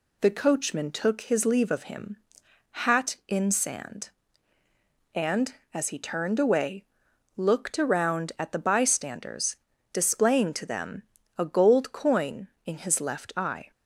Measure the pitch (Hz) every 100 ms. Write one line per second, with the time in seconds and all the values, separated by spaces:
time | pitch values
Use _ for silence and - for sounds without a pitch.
0 | _ _ 202 208 285 277 - 160 147 -
1 | 220 220 - 233 226 247 233 143 - -
2 | - 208 _ - _ _ _ - - 240
3 | 262 - - 196 196 202 - - - -
4 | - _ _ _ _ _ _ _ _ _
5 | _ 175 156 202 254 - _ 165 160 147
6 | - - 170 226 277 165 139 196 _ _
7 | _ _ _ - 185 247 - - 285 180
8 | 170 165 165 - 160 165 180 208 254 -
9 | 143 117 - 57 - - _ _ _ 185
10 | 175 - 220 269 185 151 - 110 85 196
11 | - _ _ - 170 180 190 254 262 -
12 | 294 226 139 - 196 _ - 156 156 -
13 | 143 127 - - 180 90 - _